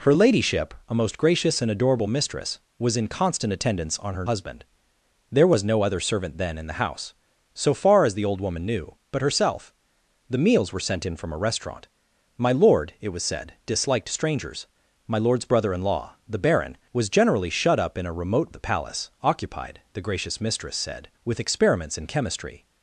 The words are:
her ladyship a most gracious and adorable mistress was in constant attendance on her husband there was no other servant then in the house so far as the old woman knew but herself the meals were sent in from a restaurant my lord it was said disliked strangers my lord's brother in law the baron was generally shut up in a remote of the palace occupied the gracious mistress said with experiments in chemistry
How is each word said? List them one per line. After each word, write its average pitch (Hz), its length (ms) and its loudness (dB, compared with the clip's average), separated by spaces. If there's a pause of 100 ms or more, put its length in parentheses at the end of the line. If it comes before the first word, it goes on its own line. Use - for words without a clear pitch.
her 143 140 6
ladyship 160 580 4 (160)
a 120 60 -2
most 113 200 0
gracious 165 460 2
and 117 80 0
adorable 117 380 2
mistress - 500 -4 (220)
was 117 180 0
in 110 100 -2
constant 143 460 -2
attendance 92 460 -2
on 98 160 -6
her 92 100 -4
husband 92 420 -4 (680)
there 165 160 6
was 131 160 4
no 107 200 2
other 92 180 0
servant 90 380 -4
then 82 200 -4
in 80 80 -10
the 80 160 -6
house - 300 -8 (400)
so - 200 0
far 196 300 6
as 107 120 2
the 104 100 -2
old 98 160 -2
woman 87 240 -4
knew 98 320 -6 (160)
but 135 80 -2
herself 143 520 0 (560)
the 127 140 0
meals 185 300 4
were 92 120 -6
sent 92 200 -4
in 87 100 -4
from 82 160 -8
a 78 60 -6
restaurant 90 500 -4 (500)
my 123 140 0
lord 127 480 4
it 101 160 -6
was 87 80 -8
said 65 300 -6 (120)
disliked 120 440 -2
strangers 143 580 -4 (400)
my 110 120 0
lord's 117 260 2
brother 107 280 4
in 90 100 -2
law 92 340 -2 (100)
the 107 100 -6
baron 95 400 0 (160)
was 117 160 0
generally 151 400 4
shut 160 300 2
up 85 180 -2
in 90 80 -4
a 85 80 -6
remote 92 400 -2
of - 60 -20
the - 120 -12
palace 78 440 -4 (120)
occupied 73 600 -4 (100)
the - 80 -8
gracious 92 400 -6
mistress 107 380 -6
said - 320 -8 (160)
with 120 160 -2
experiments 104 560 0
in 78 100 -10
chemistry 87 560 -6 (200)